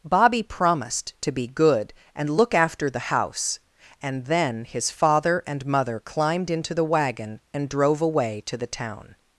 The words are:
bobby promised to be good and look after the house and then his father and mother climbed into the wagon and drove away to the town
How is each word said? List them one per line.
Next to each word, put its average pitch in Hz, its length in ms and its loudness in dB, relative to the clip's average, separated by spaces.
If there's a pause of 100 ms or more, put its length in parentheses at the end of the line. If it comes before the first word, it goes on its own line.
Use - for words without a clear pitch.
bobby 226 380 4
promised 170 800 -2
to 147 100 0
be 131 140 -4
good 131 480 2 (220)
and 147 260 0
look 233 160 4
after 160 340 2
the 123 220 -6
house - 480 -2 (420)
and 135 260 -6
then 135 380 0
his - 280 -6
father 165 520 2
and 139 220 -6
mother 131 320 0
climbed 160 540 -2
into 165 240 -4
the 165 120 0
wagon 127 540 -2 (140)
and 143 160 -4
drove 143 320 2
away 131 460 0
to 123 100 -6
the 117 100 -6
town - 480 -10 (240)